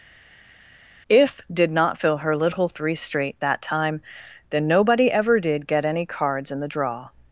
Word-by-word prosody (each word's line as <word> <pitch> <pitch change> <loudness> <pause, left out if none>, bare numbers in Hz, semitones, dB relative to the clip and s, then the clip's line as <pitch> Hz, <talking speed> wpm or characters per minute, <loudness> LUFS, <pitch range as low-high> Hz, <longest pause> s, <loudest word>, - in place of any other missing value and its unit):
If 285 -11 +5
did 170 -1 +2
not 160 +1 +1
fill 155 -1 0
her 155 0 -1
little 175 +3 0
three 155 0 -4
straight 140 -3 -2
that 140 -1 -1
time 155 0 -3 0.5
then 150 0 -1
nobody 235 +9 +4
ever 225 +2 +3
did 150 -5 -3
get 150 0 0
any 165 +3 -2
cards 140 -4 -3
in 140 - -6
the 145 - -6
draw. 135 -4 -5
155 Hz, 165 wpm, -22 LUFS, 145-170 Hz, 0.5 s, If